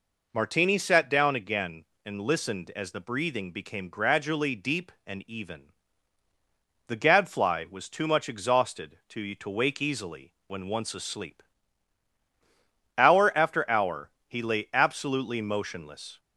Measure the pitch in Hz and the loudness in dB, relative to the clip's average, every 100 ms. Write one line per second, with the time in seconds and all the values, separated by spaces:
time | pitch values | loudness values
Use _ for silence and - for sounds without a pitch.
0 | _ _ _ 113 107 160 180 202 - 170 | _ _ _ -2 0 2 2 2 4 4
1 | 135 143 147 131 95 107 90 80 _ _ | 6 4 4 2 -2 -2 -2 -8 _ _
2 | 107 101 107 160 - 98 85 - 98 104 | -8 -6 -2 -2 -2 -6 -8 -8 -8 -10
3 | 95 127 170 117 92 90 - 104 92 104 | -6 -4 -4 -6 -8 -10 -10 -10 -10 -2
4 | 113 151 147 156 147 113 127 165 180 _ | 2 2 0 -2 -2 -4 -4 -6 -8 _
5 | - 98 - 113 92 78 71 _ _ _ | -12 -12 -10 -12 -12 -14 _ _ _ _
6 | _ _ _ _ _ _ _ _ - 113 | _ _ _ _ _ _ _ _ -10 0
7 | 151 190 196 - 98 82 82 95 - - | 6 6 4 2 2 2 -4 -12 -12 -6
8 | 160 151 - 110 95 127 120 - 78 _ | 0 0 -2 -6 2 2 2 -6 -14 _
9 | _ 113 101 101 104 101 135 139 143 135 | _ -8 -8 -6 -6 0 0 0 -6 -6
10 | 92 76 67 _ _ 98 92 110 107 95 | -8 -12 -18 _ _ -8 -4 -4 -4 -8
11 | - 104 87 _ _ _ _ _ _ _ | -8 -8 -10 _ _ _ _ _ _ _
12 | _ _ _ _ _ _ _ _ _ - | _ _ _ _ _ _ _ _ _ 6
13 | 131 185 202 151 160 165 131 110 95 76 | 8 8 6 4 2 0 0 2 2 -2
14 | 71 _ _ 120 113 110 101 123 156 - | -10 _ _ -6 -2 -2 0 2 2 0
15 | 147 135 123 120 104 104 98 90 76 73 | -2 -2 -2 -4 -2 -2 -4 -10 -14 -16
16 | - - _ | -18 -18 _